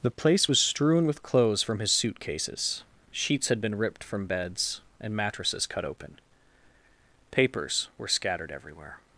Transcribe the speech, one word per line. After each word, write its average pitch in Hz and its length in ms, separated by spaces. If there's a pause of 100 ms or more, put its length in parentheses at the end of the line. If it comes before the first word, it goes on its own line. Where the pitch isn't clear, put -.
The 123 80
place - 380
was 139 140
strewn 160 460
with 151 160
clothes 113 380
from 107 200
his 104 100
suitcases. - 920 (260)
Sheets - 380
had 120 100
been 104 160
ripped 107 300
from 101 220
beds 92 520 (220)
and 107 140
mattresses - 520
cut - 160
open. - 300 (1200)
Papers 120 640
were 113 100
scattered 82 460
everywhere. 76 460 (180)